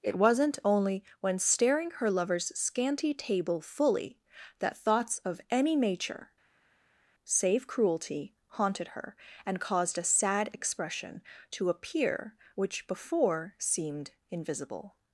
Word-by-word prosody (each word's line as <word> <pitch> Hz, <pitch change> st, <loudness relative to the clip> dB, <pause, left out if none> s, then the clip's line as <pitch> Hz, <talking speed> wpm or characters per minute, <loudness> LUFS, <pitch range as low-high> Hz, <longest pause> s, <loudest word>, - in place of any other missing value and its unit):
It -, -, -1 dB
wasn't 240 Hz, +8 st, +5 dB
only 200 Hz, -1 st, +2 dB, 0.2 s
when 190 Hz, -1 st, -1 dB
staring 285 Hz, -, +4 dB
her 225 Hz, -9 st, -1 dB
lover's 175 Hz, -2 st, 0 dB
scanty 285 Hz, +4 st, 0 dB
table 180 Hz, -, -2 dB
fully 285 Hz, -, 0 dB, 0.4 s
that -, -, -2 dB
thoughts 230 Hz, +1 st, +2 dB
of 180 Hz, -2 st, -6 dB
any 275 Hz, +6 st, +3 dB
nature, 210 Hz, -10 st, -1 dB, 0.9 s
save 215 Hz, +7 st, +3 dB
cruelty, 170 Hz, -, -1 dB, 0.2 s
haunted 195 Hz, -5 st, -1 dB
her -, -, -12 dB, 0.3 s
and 190 Hz, -1 st, -3 dB
caused 175 Hz, -2 st, 0 dB
a 175 Hz, -, -3 dB
sad 200 Hz, +3 st, +4 dB
expression -, -, -4 dB, 0.3 s
to 185 Hz, -3 st, -1 dB
appear 220 Hz, -, -2 dB, 0.2 s
which 195 Hz, -1 st, -3 dB
before 185 Hz, -, -1 dB
seemed 150 Hz, -4 st, -1 dB, 0.2 s
invisible. 160 Hz, +2 st, -7 dB
195 Hz, 120 wpm, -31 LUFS, 175-235 Hz, 0.9 s, wasn't